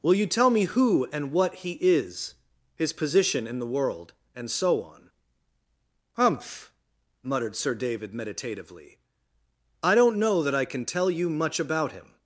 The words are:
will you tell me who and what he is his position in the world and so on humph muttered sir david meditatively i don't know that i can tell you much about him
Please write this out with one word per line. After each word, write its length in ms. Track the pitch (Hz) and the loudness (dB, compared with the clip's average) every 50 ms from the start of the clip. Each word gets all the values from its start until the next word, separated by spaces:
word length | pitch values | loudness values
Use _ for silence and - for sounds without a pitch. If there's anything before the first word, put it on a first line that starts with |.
will 120 | - 160 185 | 4 4 4
you 120 | 196 214 | 4 2
tell 240 | 180 - 226 247 254 | 0 2 4 4 4
me 140 | 240 220 196 | 6 4 2
who 440 | 170 - 247 262 240 196 143 123 - | 2 2 2 4 4 4 2 0 -2
and 200 | - 151 147 135 | -4 -6 -6 -2
what 240 | 143 180 185 180 - | 0 0 0 0 -2
he 180 | - - 175 170 | -6 -8 -8 -6
is 640 | 156 180 185 180 147 107 90 87 - - - - _ _ _ _ _ _ _ _ | 0 2 4 4 4 2 -2 -10 -12 -12 -12 -14 _ _ _ _ _ _ _ _
his 180 | - 165 151 - | -4 -4 -4 -2
position 520 | - 160 143 143 196 185 - - 131 113 | -4 -6 2 2 2 4 4 -2 -2 -4
in 140 | 113 120 127 | -4 -6 -6
the 80 | 123 | -6
world 460 | 117 123 139 139 123 98 85 87 - _ _ _ _ _ | -4 -2 0 0 0 -2 -4 -10 -18 _ _ _ _ _
and 140 | 123 120 113 | -12 -10 -8
so 320 | - - 185 180 160 117 | -6 -2 0 0 0 0
on 300 | 90 80 73 - - _ _ _ _ _ _ _ _ _ _ _ _ _ _ _ _ _ _ _ _ _ _ | -2 -8 -18 -20 -20 _ _ _ _ _ _ _ _ _ _ _ _ _ _ _ _ _ _ _ _ _ _
humph 580 | 233 247 233 151 - - - - - - - _ _ _ _ _ _ _ _ _ _ | 2 2 2 2 0 -8 -14 -16 -16 -18 -20 _ _ _ _ _ _ _ _ _ _
muttered 340 | - 127 135 131 117 107 101 | -6 -4 -2 -2 -2 -4 -4
sir 200 | - - 143 120 | -4 -2 -2 -2
david 380 | 104 127 123 117 104 107 98 101 | -2 -2 -4 -4 -4 -6 -10 -8
meditatively 840 | 117 113 107 98 - - 120 107 95 87 82 90 82 73 71 - _ _ _ _ _ _ _ _ _ _ _ _ _ _ _ _ _ - | -8 -8 -8 -8 -8 -8 -8 -8 -8 -10 -16 -18 -20 -20 -20 -20 _ _ _ _ _ _ _ _ _ _ _ _ _ _ _ _ _ 2
i 100 | 170 202 | 4 6
don't 240 | 233 247 240 220 | 6 6 6 4
know 240 | 202 214 220 202 175 | 2 2 2 2 2
that 140 | 147 143 135 | 2 2 2
i 100 | 139 135 | 0 0
can 200 | - - 127 120 | -2 -4 -6 -6
tell 260 | - - 180 185 190 | -4 -2 0 0 0
you 180 | 170 165 175 170 | 0 0 -2 -2
much 300 | 156 151 160 151 - - | 0 0 -2 -2 -2 -4
about 320 | 160 139 160 160 151 117 | -2 -2 0 -2 -2 -2
him 240 | 98 92 - - _ _ _ | -4 -12 -18 -20 _ _ _